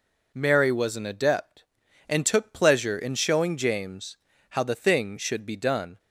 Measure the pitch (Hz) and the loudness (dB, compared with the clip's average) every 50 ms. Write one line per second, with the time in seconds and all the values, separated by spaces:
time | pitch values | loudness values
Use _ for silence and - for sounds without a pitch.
0 | _ _ _ _ _ _ _ 127 139 143 143 143 139 131 127 117 120 113 107 113 | _ _ _ _ _ _ _ -2 2 4 4 6 4 4 2 0 -2 -2 -4 -6
1 | 107 104 101 101 135 143 143 98 - _ _ - _ _ _ _ _ _ _ _ | -8 -8 -6 0 2 2 2 0 -4 _ _ -20 _ _ _ _ _ _ _ _
2 | _ - 151 156 147 - - 220 214 _ - - 180 160 143 123 113 113 104 98 | _ -2 -2 -2 0 2 0 0 -2 _ -4 4 6 6 6 4 0 -4 -4 -4
3 | - 127 135 - - - 156 156 170 175 170 135 127 123 110 101 98 95 95 95 | -6 -6 -4 -4 0 0 2 0 0 -2 -2 0 0 0 0 -2 -6 -8 -12 -14
4 | - - - _ _ _ _ _ _ _ - 135 127 123 117 - - 196 185 139 | -16 -18 -18 _ _ _ _ _ _ _ -4 -4 -2 -2 -4 0 2 2 2 2
5 | 110 98 101 104 - - 123 110 107 104 107 101 123 127 139 113 - 87 90 _ | 0 -4 -10 -8 -6 -6 -6 -6 -6 -8 -8 -4 -2 -2 -2 -2 -6 -8 -14 _
6 | _ _ | _ _